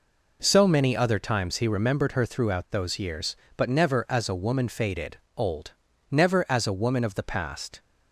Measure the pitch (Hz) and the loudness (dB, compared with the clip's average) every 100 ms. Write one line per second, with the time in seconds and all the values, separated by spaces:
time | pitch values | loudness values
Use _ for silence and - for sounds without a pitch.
0 | _ _ _ _ - 196 196 151 131 117 | _ _ _ _ 4 6 6 6 4 2
1 | 117 104 - 107 90 - 117 101 117 143 | 2 0 0 -2 -2 -2 0 2 0 0
2 | 139 131 117 - 113 92 - 104 90 - | 0 0 -2 0 0 0 -2 -4 -4 -4
3 | 92 78 - - _ - 120 135 170 127 | -6 -6 -8 -10 _ -4 0 2 2 0
4 | - 123 - 92 101 131 120 - 110 87 | 0 -2 -2 -2 -2 0 -2 -2 -2 -2
5 | 76 - _ - 104 76 - _ _ _ | -8 -12 _ -4 -4 -4 -10 _ _ _
6 | _ 139 180 185 - 127 110 95 117 131 | _ 2 4 2 2 0 0 0 0 0
7 | 117 - - 101 78 71 - - _ _ | -2 -4 -4 -4 -6 -8 -14 -16 _ _
8 | _ | _